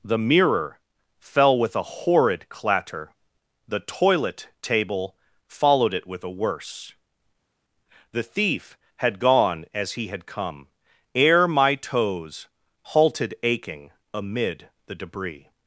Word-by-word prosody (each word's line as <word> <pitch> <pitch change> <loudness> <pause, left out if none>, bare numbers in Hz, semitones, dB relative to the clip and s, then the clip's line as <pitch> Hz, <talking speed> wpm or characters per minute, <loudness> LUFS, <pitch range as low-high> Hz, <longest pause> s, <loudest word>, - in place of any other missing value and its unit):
The 115 - -1
mirror 150 +12 +3 0.4
fell 140 -2 +4
with 115 -2 -1
a - - -6
horrid - - +3
clatter: 75 - -3 0.5
the - - -4
toilet - - 0
table 95 -3 -1 0.3
followed 140 -7 +3
it 90 - -5
with 90 -1 -11
a - - -7
worse: 90 - -6 1.2
the 120 - -3
thief 190 - -2 0.2
had 95 - -1
gone 125 -11 +4
as 100 -2 -3
he 115 -3 -6
had 95 -4 -10
come 70 -1 -9 0.5
ere 165 +6 +7
my 140 -3 +4
toes 100 - -4 0.4
halted 155 0 +2
aching 95 -12 -3 0.2
amid 105 +3 -5 0.2
the - - -11
debris. 85 -6 -10
110 Hz, 120 wpm, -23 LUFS, 95-135 Hz, 1.2 s, ere